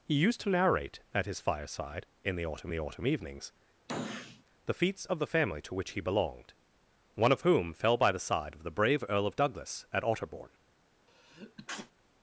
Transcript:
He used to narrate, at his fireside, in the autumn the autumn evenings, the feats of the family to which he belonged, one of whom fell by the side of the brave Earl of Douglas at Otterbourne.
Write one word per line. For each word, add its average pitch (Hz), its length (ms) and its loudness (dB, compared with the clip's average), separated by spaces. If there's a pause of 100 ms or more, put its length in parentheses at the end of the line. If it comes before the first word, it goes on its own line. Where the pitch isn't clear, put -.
He - 120 -2
used 175 260 2
to - 80 -2
narrate, 175 520 2 (120)
at 98 140 0
his 95 120 -6
fireside, 76 680 -4 (160)
in 95 120 0
the 85 100 -2
autumn 82 280 -6
the 82 100 -2
autumn 80 280 -4
evenings, 80 460 -4 (1120)
the - 80 -2
feats - 320 -2
of 175 120 -2
the 147 80 -2
family 107 360 0
to - 120 -10
which 92 180 -4
he 95 100 -4
belonged, 82 500 0 (640)
one 117 180 6
of 131 100 2
whom 110 300 4
fell 117 240 4
by 117 160 6
the 90 80 -2
side 76 340 -2
of 76 100 -16
the 80 80 -4
brave 123 360 2
Earl 101 180 2
of 98 100 -2
Douglas 131 540 -2
at 98 140 0
Otterbourne. 101 460 -4 (1700)